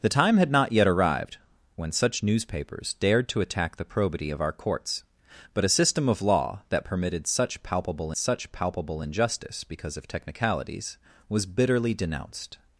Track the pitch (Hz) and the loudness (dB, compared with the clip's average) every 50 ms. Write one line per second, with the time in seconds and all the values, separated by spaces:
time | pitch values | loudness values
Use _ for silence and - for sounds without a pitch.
0 | - 107 - 139 160 208 233 196 180 143 139 139 135 - 113 107 101 98 87 90 | 2 2 4 4 4 6 6 6 4 6 4 2 2 4 4 6 6 6 6 4
1 | 92 82 71 64 - - - - _ _ _ _ _ _ _ - 82 80 - - | 4 2 2 0 -4 -8 -12 -20 _ _ _ _ _ _ _ -8 -6 -4 0 0
2 | 123 120 - - - 104 107 113 - - 90 78 71 - - - - - - _ | 0 0 0 0 0 2 0 0 0 -4 -6 -8 -6 -8 -10 -10 -8 -8 -4 _
3 | 95 98 107 120 127 - - 110 92 - - 98 85 85 - - 87 _ - 110 | 2 4 4 4 2 0 -2 -2 -2 -2 -2 -2 -2 -2 -4 -8 -10 _ 0 0
4 | 101 92 73 78 76 73 73 73 76 78 - - - 110 87 - _ - - - | 0 0 0 -4 -4 -6 -2 -2 -2 -4 -4 -4 -4 -4 -4 -4 _ -8 -8 -8
5 | _ _ _ _ _ _ - - - - _ 104 98 95 - - 175 - - 165 | _ _ _ _ _ _ -20 -20 -20 -6 _ 0 2 2 4 4 4 2 2 2
6 | 143 127 107 - 98 104 101 80 64 - - 98 _ _ 95 78 - - 95 90 | 2 2 2 2 4 4 4 4 2 -2 -6 -10 _ _ -2 -2 -2 -2 -2 -2
7 | 90 90 87 82 76 - - - 123 - - - - - 92 92 90 - 82 76 | -2 -2 -2 -2 -4 -2 0 0 -2 -2 -4 -12 -6 -4 -4 -2 -2 -4 -6 -4
8 | 80 78 78 - - - 123 - - - - - 90 90 87 92 80 80 80 78 | -6 -6 -4 -4 -2 -2 -2 -2 -6 -14 -6 -4 -4 -2 -2 -4 -6 -4 -6 -6
9 | 76 73 78 101 117 113 - - - - - - - _ 80 - - 78 73 78 | -6 -4 0 0 0 0 0 -8 -10 -12 -12 -12 -12 _ -12 -10 -8 -8 -8 -10
10 | - - - 85 - - - - 120 113 95 73 - - 82 - - - - _ | -10 -8 -8 -8 -8 -8 -6 -2 0 0 0 -2 -4 -8 -10 -10 -10 -12 -14 _
11 | _ - - _ _ _ 107 107 98 90 90 113 123 123 127 123 117 117 110 98 | _ -20 -20 _ _ _ -2 -2 -2 0 2 2 4 4 4 2 2 0 0 0
12 | 95 82 78 67 65 - - - - - - _ _ _ _ | -2 -2 -2 -6 -8 -10 -14 -14 -14 -14 -18 _ _ _ _